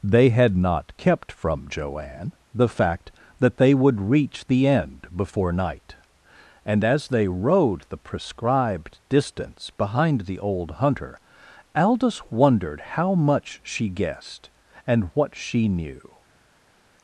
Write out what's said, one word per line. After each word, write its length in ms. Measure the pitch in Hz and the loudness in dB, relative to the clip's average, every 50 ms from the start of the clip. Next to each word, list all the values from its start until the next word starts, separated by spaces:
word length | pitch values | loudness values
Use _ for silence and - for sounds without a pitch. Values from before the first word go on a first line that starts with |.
| - | 0
They 280 | 101 95 117 131 131 | 4 6 6 6 6
had 260 | 110 123 123 117 95 | 6 6 4 4 4
not 400 | 90 90 90 85 73 - - - | 2 2 2 0 -2 -4 -8 -20
kept 340 | - - 180 170 - - - | -2 0 0 0 0 -4 -20
from 360 | - - - 82 80 69 65 | -14 -4 -2 -2 -2 -2 -6
Joanne 680 | 69 - - 73 71 69 76 85 - - - 90 147 - _ _ _ - | -10 -10 -8 -8 -8 -8 -10 -12 -12 -14 -12 -12 -12 -12 _ _ _ 0
the 140 | 104 123 113 | 0 0 0
fact 420 | - - 110 85 85 - _ - _ _ - - _ _ | 2 0 0 0 0 -4 _ -20 _ _ -20 -20 _ _
that 180 | 127 123 - | 0 0 4
they 180 | - 135 135 143 | 4 4 6 6
would 260 | 131 131 139 123 101 | 6 4 4 2 2
reach 440 | 95 101 135 151 143 - - - - | 0 2 2 2 2 0 -6 -16 -2
the 220 | - 127 127 135 | 0 2 2 4
end 380 | 139 139 110 - 67 65 - - - 87 | 4 2 2 0 -4 -12 -18 -18 -10 -6
before 360 | 87 101 - - 107 95 87 | -6 -6 -4 -2 -2 -2 0
night, 440 | 87 90 95 82 71 - _ - - _ _ _ _ _ _ _ - - - - _ _ _ | 0 -2 -2 -4 -6 -10 _ -20 -20 _ _ _ _ _ _ _ -20 -20 -20 -20 _ _ _
and 180 | 107 104 104 110 | -2 0 2 2
as 260 | 113 135 151 - - | 2 0 0 -2 -2
they 180 | 131 113 107 | 0 0 0
rode 560 | 92 90 90 98 131 180 202 160 117 92 73 - _ | 0 0 -2 0 2 2 4 2 2 0 -4 -8 _
the 80 | - | -16
prescribed 1000 | 76 _ - - 85 - - - - 113 117 131 135 127 113 98 82 82 - - _ _ _ | -16 _ -10 -10 -10 -10 -12 -12 -4 -2 -2 0 0 0 -2 -4 -6 -10 -14 -20 _ _ _
distance 640 | 131 139 - - _ - 87 - - - - - _ | 0 0 0 0 _ -12 -12 -12 -14 -18 -20 -18 _
behind 440 | - 104 101 101 127 160 165 147 113 | -6 -4 -2 0 0 0 0 0 -2
the 180 | 95 92 95 - | -2 -6 -8 -6
old 320 | 98 104 98 90 85 80 | -4 -4 -4 -4 -6 -8
hunter 480 | 80 85 127 143 135 - 69 65 65 - _ _ _ - - - - - _ _ _ | -4 -2 0 0 0 -2 -6 -14 -16 -20 _ _ _ -20 -20 -20 -20 -20 _ _ _
Aldous 560 | 147 165 214 254 226 262 240 - - - - | 0 2 2 2 2 0 -2 -2 -4 -12 -6
wondered 500 | - 110 139 143 123 104 87 76 76 71 | 2 4 6 6 6 4 2 -4 -8 -10
how 320 | - - - 156 170 190 196 | -12 -8 -4 -4 -2 0 2
much 480 | 175 151 143 143 120 _ - - - _ | 2 2 2 2 0 _ -8 -20 -18 _
she 260 | - - - 117 104 | -12 -6 -4 -4 -4
guessed, 600 | 90 92 95 80 73 - - - - - - - _ _ _ _ _ - _ | -2 -4 -4 -4 -4 -10 -16 -20 -20 -20 -20 -20 _ _ _ _ _ -12 _
and 240 | - 120 113 101 82 _ | 0 0 0 0 0 _
what 220 | 143 143 - - | -2 -2 -2 -4
she 340 | - - - - 120 113 | -14 -12 -4 -2 0 0
knew. 480 | 107 95 85 80 73 67 65 - - - _ _ _ _ _ _ _ _ _ _ _ _ _ _ _ _ _ | 0 0 -2 -4 -8 -12 -16 -20 -20 -20 _ _ _ _ _ _ _ _ _ _ _ _ _ _ _ _ _